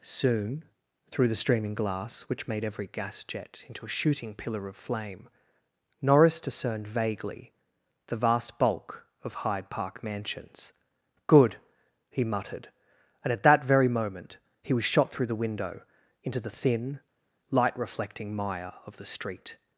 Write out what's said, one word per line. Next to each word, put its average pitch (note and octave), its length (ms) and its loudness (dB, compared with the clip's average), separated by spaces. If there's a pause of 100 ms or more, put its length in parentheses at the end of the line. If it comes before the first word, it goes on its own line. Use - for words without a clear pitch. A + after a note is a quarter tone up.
Soon, A#2+ 600 -2 (460)
through B2+ 160 4
the A2 80 2
streaming G#2+ 400 0
glass, G2+ 460 -4
which - 260 -6
made A2 160 -2
every G#2 240 -6
gas - 360 -10
jet - 440 -12
into - 180 -14
a A2 80 -6
shooting B2 400 0
pillar G#2 340 -6
of G2 80 -10
flame, G#2+ 540 -8 (720)
Norris D3 380 6
discerned A2 480 -4
vaguely A2 680 -4 (540)
the - 80 -2
vast A#2 420 0
bulk - 480 0 (160)
of - 240 -8
Hyde G2 240 -2
Park F#2+ 320 -8
Mansions. - 720 -8 (540)
'Good!' C3+ 300 8 (520)
he C3 140 -2
muttered, G#2 460 -6 (540)
and C3 80 -2
at A2+ 120 -4
that D3 200 8
very C3+ 240 6
moment G#2+ 520 -4 (240)
he - 100 -2
was A#2+ 120 0
shot - 260 2
through B2 160 -4
the A2+ 80 -4
window G#2+ 480 -4 (400)
into B2+ 160 -4
the G#2+ 100 -8
thin, B2+ 500 -2 (520)
light B2 260 2
reflecting G#2+ 560 -6
mire F#2 400 -4 (120)
of - 100 -16
the G2+ 100 -12
street. - 520 -10 (200)